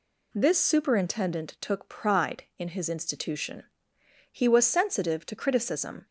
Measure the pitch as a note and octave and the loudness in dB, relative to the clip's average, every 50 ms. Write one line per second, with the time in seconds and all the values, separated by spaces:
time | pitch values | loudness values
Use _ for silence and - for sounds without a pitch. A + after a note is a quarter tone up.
0 | _ _ _ _ _ _ _ G3+ G#3+ D#4 F4+ - - - - D4+ D4+ D4 A#3+ G3+ | _ _ _ _ _ _ _ 2 4 4 4 2 2 2 2 2 2 2 2 2
1 | F3+ F3 - A3 G3 F3+ D#3+ E3 D#3+ - - _ - - G3+ F#3+ - _ - - | 2 0 -2 -2 -2 -2 -2 -4 -6 -8 -12 _ -4 -4 -4 -4 -4 _ -16 -4
2 | - G#3 G3+ F3+ D#3 - - - - _ _ _ G3+ F3 D#3+ G3 E3 D#3 E3 D#3+ | 0 2 2 2 2 0 -4 -10 -14 _ _ _ -8 -6 -4 -6 -4 -4 -4 -4
3 | - - D3+ D3 - - D3+ D3+ - - - - - _ _ _ _ _ _ _ | -6 -8 -6 -6 -4 -6 -4 -4 -6 -8 -8 -12 -16 _ _ _ _ _ _ _
4 | _ _ _ _ _ _ _ - B3+ A#3+ A#3 A#3+ A#3+ - - E4+ G#4 G4+ - - | _ _ _ _ _ _ _ 0 4 6 6 6 6 4 2 2 0 2 0 -2
5 | E3 E3 D#3+ D#3+ - - G#3 - - C#4 B3 A#3 - - D#3 D3 - - - - | -2 -2 -2 -4 -6 -12 -12 -4 -2 0 0 0 0 -2 -6 -6 -6 -8 -10 -12
6 | - _ | -16 _